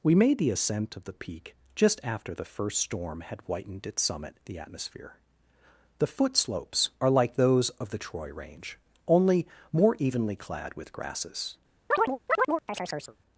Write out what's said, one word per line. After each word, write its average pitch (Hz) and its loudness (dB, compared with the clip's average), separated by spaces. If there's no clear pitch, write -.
We 160 6
made 240 6
the 151 4
ascent 107 -2
of 95 -14
the - -10
peak - -12
just - 4
after 110 -4
the 87 -8
first - -4
storm 85 -6
had 107 -10
whitened 95 -8
its - -6
summit - -4
the 90 -10
atmosphere. - -14
The 151 2
foot 262 -2
slopes - -2
are 131 4
like 127 2
those 127 4
of - -12
the 107 -6
Troy 78 -10
range, 73 -14
only 180 6
more 202 4
evenly 120 0
clad 76 -10
with - -12
grasses. - -10